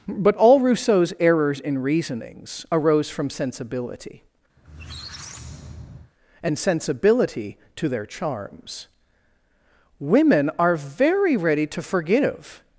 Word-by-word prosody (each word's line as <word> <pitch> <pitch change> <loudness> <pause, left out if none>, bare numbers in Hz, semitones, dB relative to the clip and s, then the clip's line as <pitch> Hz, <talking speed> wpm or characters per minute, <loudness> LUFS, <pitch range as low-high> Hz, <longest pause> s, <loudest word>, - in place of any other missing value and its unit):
But 205 0 +1
all 235 +6 +7
Rousseau's 230 -8 +2
errors 155 -5 +2
in 135 -1 -5
reasonings 140 -3 -5
arose 155 -2 +2
from 155 -3 -6
sensibility, 125 -1 -9 2.2
and 160 -3 -2
sensibility 160 - 0 0.2
to 160 - -3
their 125 -6 -5
charms - - -10 1.1
women 155 - +3
are 175 0 +3
very 275 - 0
ready 150 -5 0
to 175 - -9
forgive! 200 - -2
165 Hz, 95 wpm, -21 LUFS, 145-210 Hz, 2.2 s, all